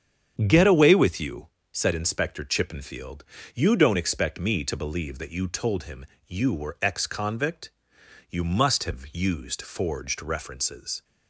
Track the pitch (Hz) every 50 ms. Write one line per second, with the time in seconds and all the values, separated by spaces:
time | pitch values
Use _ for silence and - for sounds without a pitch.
0 | _ _ _ _ _ _ _ - 107 101 156 165 190 208 185 151 151 156 185 196
1 | 123 90 - - 80 67 60 62 76 _ _ _ _ _ - - - 95 82 80
2 | 80 - - - 82 76 _ - 69 - - - - - 78 73 69 - - 62
3 | 67 67 69 71 - _ - - - - _ 117 135 202 233 185 156 123 101 90
4 | 80 - - - 90 76 - - 85 110 110 80 71 - - 67 76 76 76 90
5 | 80 69 65 65 78 - 80 90 92 90 - - - 117 104 90 - - 71 65
6 | 65 _ _ _ _ _ 90 95 123 135 95 76 73 76 - _ - 101 - -
7 | - - - - 104 104 110 113 139 156 175 _ - - _ _ _ _ _ _
8 | - - - - _ _ - 87 87 85 87 107 135 139 - - - - 69 64
9 | 65 69 - 82 92 95 87 71 62 62 - - - - - - 98 82 73 65
10 | 64 67 - - 73 73 80 78 - - 67 65 - - 73 71 69 - - -
11 | _ _ _ _ _